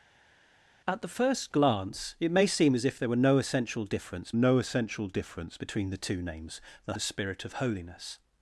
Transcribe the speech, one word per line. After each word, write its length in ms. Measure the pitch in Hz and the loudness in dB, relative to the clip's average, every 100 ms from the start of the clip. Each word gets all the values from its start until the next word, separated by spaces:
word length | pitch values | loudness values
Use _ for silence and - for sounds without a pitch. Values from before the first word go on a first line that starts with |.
| _ _ _ _ _ _ _ _ | _ _ _ _ _ _ _ _
At 160 | - 185 | -6 -4
the 60 | 175 | -6
first 460 | - 254 254 - | 0 0 0 0
glance 640 | 147 143 104 95 - - - | 4 4 4 -2 -8 -12 -4
it 100 | 165 | 2
may 160 | 180 | 4
seem 300 | 202 - 151 | 4 4 4
as 80 | 127 | 4
if 160 | 127 - | 0 -2
there 80 | 117 | 0
were 80 | |
no 220 | 120 135 135 | 4 6 6
essential 480 | - 135 117 120 | 4 -2 -2 -4
difference 480 | 104 110 - 90 - | -4 -4 -4 -10 -2
no 240 | 117 127 127 | 2 6 4
essential 500 | 113 127 110 - 101 | 2 -2 -4 -6 -4
difference 500 | 101 85 - 82 - | -4 -6 -10 -10 -10
between 320 | - 110 95 | -6 -4 -4
the 80 | 92 | -6
two 240 | - 95 | -4 -4
names 400 | 87 80 82 - - - - | -4 -8 -12 -16 -18 -16 -8
the 80 | |
The 60 | 104 | -6
Spirit 440 | - - 98 95 | -6 -4 -6 -6
of 100 | 107 | -10
holiness. 680 | - 131 98 87 - - - _ _ | -4 -2 -4 -8 -14 -14 -16 _ _